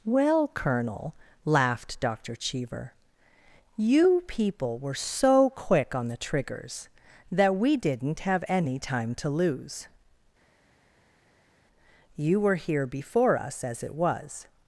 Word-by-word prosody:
Well, 290 +6 +4
Colonel," 130 - -3 0.3
laughed 125 -6 +1
Doctor 115 -2 -4
Cheever," 115 - -7 0.8
you 325 +11 +5
people 170 - -3
were 135 0 -6
so 265 - +5
quick 150 - 0
on 125 -2 -3
the 120 - -6
triggers - - -6 0.4
that 190 0 +4
we 260 +9 +3
did 155 - -2
n't 155 +3 -4
have 190 -1 0
any 165 -9 0
time 120 -4 -4
to 150 - -4
lose. 155 -1 -3 2.3
You 165 +7 +2
were 200 -2 +3
here 155 -5 -2
before 145 - +1
us, 140 - -7
as 120 -2 -7
it - - -8
was." 170 +2 -3
155 Hz, 125 wpm, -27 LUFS, 130-215 Hz, 2.3 s, you